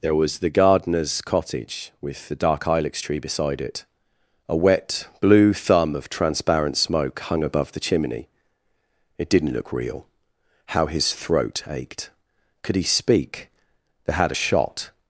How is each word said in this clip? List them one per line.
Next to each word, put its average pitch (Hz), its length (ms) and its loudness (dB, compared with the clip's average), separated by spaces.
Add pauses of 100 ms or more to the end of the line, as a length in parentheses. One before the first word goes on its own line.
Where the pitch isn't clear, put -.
There 78 140 0
was 78 240 0
the 87 100 -2
gardener's 87 720 2
cottage, - 680 -6 (100)
with 71 260 -10
the 76 80 -6
dark 78 320 0
ilex 80 360 -2
tree 76 180 -4
beside 73 420 -4
it. - 240 -10 (600)
A - 80 -2
wet, 92 520 2 (140)
blue 104 320 8
thumb 82 440 2
of 69 120 -6
transparent 78 720 0
smoke 76 420 -2
hung 82 240 -2
above 73 280 -2
the - 80 -10
chimney. 69 480 -2 (920)
It - 120 -6
didn't 76 240 4
look 57 200 -6
real. 62 320 -6 (640)
How 80 180 0
his 73 280 -2
throat 67 540 -2
ached! - 440 -12 (500)
Could - 140 -2
he 95 80 0
speak? - 680 0 (560)
They 85 80 -2
had 82 180 0
a 67 40 -6
shot. - 560 -2 (200)